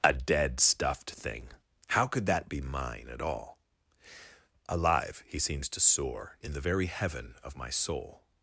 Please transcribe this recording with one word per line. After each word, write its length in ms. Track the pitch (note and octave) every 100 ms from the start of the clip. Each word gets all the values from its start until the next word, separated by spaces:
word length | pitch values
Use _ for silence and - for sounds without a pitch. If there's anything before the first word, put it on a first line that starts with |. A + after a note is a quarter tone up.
A 100 | D2+
dead 460 | C2 C2 D2+ C#2+ B1
stuffed 520 | - - C#2 C2 -
thing 400 | - - A1 A#1 - _ _ -
how 180 | A2+ B2+
could 200 | B2+ G2+
that 200 | E2+ -
be 140 | D2
mine 480 | C2 C2+ B1+ A1 A#1+
at 120 | A#1+
all? 380 | D2+ B1 G#1+ - _ _ _ _ - - - - _ _ -
Alive, 560 | F2 E2 D2+ - - -
he 120 | C#2+
seems 280 | - D2 C2+
to 100 | -
soar 580 | - - C2+ A#1+ - -
in 140 | -
the 80 | C#2+
very 240 | F2 F#2+
heaven 500 | F2+ - F#2+ C2 A1+ -
of 140 | - C2
my 140 | B1
soul!" 560 | - - D2 - - _ _